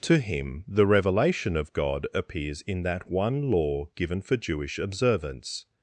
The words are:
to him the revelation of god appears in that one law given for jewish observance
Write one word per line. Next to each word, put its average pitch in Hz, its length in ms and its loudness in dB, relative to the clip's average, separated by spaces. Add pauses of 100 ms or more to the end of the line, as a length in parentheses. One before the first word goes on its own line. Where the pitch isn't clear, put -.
to 165 180 4
him 76 480 -4
the 101 200 4
revelation 98 680 4
of 76 160 -4
god 71 400 0
appears 73 480 -6
in 92 220 -4
that 87 280 -4
one 123 400 0
law 73 440 0
given 87 260 -2
for 131 160 0
jewish 73 420 -6
observance 95 880 -2 (180)